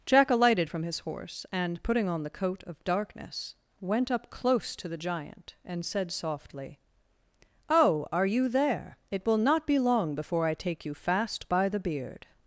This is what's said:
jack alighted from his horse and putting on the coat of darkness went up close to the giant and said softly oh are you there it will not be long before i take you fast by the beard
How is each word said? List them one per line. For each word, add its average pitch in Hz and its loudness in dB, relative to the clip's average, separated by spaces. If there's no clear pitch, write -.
jack 269 6
alighted 233 4
from 160 -4
his 170 -6
horse - -8
and 175 -4
putting 226 0
on 165 -2
the 151 -6
coat 190 -4
of - -14
darkness - -6
went 220 0
up 240 -2
close - 0
to - -10
the 160 -6
giant 165 -8
and 175 -6
said 185 -2
softly 143 -8
oh 226 4
are 185 2
you 247 2
there 254 0
it 196 -2
will 220 4
not 277 2
be 285 4
long 240 2
before 160 0
i 160 0
take 175 -6
you 147 -6
fast - -4
by 185 2
the 196 -2
beard 151 -6